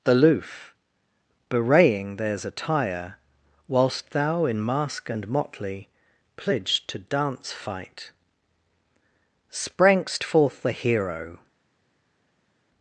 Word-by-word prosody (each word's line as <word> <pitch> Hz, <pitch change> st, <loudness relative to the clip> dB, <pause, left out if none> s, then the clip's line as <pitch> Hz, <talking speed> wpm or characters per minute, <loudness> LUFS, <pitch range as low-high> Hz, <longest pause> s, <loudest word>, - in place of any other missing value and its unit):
Aloof, 135 Hz, +3 st, +3 dB, 0.8 s
bewraying 120 Hz, -, +4 dB
theirs 105 Hz, -4 st, -3 dB
attire: 110 Hz, -, -3 dB, 0.5 s
whilst 130 Hz, 0 st, +1 dB
thou 155 Hz, +3 st, 0 dB
In 110 Hz, -5 st, -2 dB
mask 135 Hz, +3 st, -3 dB
and 110 Hz, -4 st, -6 dB
motley, 100 Hz, -7 st, -5 dB, 0.5 s
pledged -, -, 0 dB
to -, -, -7 dB
dance 140 Hz, +6 st, -4 dB
fight, -, -, -11 dB, 1.4 s
Sprang'st 185 Hz, -2 st, +3 dB
forth 150 Hz, -5 st, +2 dB
the 125 Hz, -, +1 dB
hero! 90 Hz, -9 st, -3 dB
125 Hz, 85 wpm, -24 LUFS, 100-145 Hz, 1.4 s, bewraying